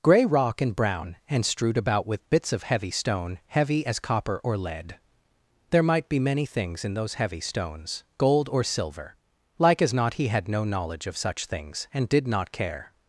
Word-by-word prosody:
Grey 185 Hz, +10 st, +9 dB
rock 135 Hz, -, +2 dB
and 125 Hz, -7 st, 0 dB
brown, 90 Hz, -6 st, -1 dB
and 125 Hz, -7 st, +1 dB
strewed 115 Hz, +1 st, +1 dB
about 105 Hz, -2 st, +1 dB
with 105 Hz, -2 st, -5 dB
bits 160 Hz, +2 st, +3 dB
of -, -, -2 dB
heavy 100 Hz, -5 st, -1 dB
stone, 90 Hz, -1 st, -2 dB
heavy 150 Hz, 0 st, +1 dB
as 120 Hz, -3 st, -1 dB
copper 105 Hz, -3 st, -2 dB
or 120 Hz, -4 st, 0 dB
lead. 85 Hz, -1 st, -8 dB, 0.7 s
There 170 Hz, -1 st, +6 dB
might 165 Hz, -1 st, +2 dB
be 145 Hz, -, +1 dB
many 140 Hz, +2 st, +1 dB
things 90 Hz, -10 st, -4 dB
in 100 Hz, -2 st, -4 dB
those 110 Hz, -1 st, -3 dB
heavy -, -, -2 dB
stones; 80 Hz, 0 st, -5 dB
gold 145 Hz, +2 st, +4 dB
or 130 Hz, -2 st, +1 dB
silver, 80 Hz, -9 st, -4 dB, 0.4 s
like 170 Hz, 0 st, +7 dB
as -, -, +3 dB
not 120 Hz, -2 st, +1 dB
he 145 Hz, -5 st, 0 dB
had 105 Hz, -3 st, 0 dB
no 105 Hz, 0 st, -1 dB
knowledge 90 Hz, -7 st, -4 dB
of -, -, -6 dB
such -, -, -2 dB
things, 75 Hz, 0 st, -7 dB
and 130 Hz, -4 st, -1 dB
did 145 Hz, -2 st, +4 dB
not 105 Hz, -6 st, -1 dB
care. -, -, -6 dB
115 Hz, 195 wpm, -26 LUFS, 95-140 Hz, 0.7 s, Grey